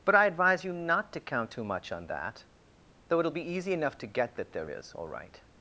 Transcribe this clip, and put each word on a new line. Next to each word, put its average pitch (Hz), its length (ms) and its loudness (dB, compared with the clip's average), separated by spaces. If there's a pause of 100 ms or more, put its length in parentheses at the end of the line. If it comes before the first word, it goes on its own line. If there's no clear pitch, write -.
But 196 100 6
I 208 100 8
advise 180 380 4
you 185 100 -6
not 170 400 0
to 165 60 -8
count 120 320 -2
too 117 160 -6
much 95 260 -4
on 87 160 -8
that, 82 380 -6 (640)
though 170 100 4
it'll 165 120 2
be 175 100 -6
easy 180 320 -4
enough 160 260 0
to 123 80 -8
get 117 300 -2
that - 160 -6
there 78 180 -6
is, - 260 -10
all 80 140 -8
right. - 320 -12 (200)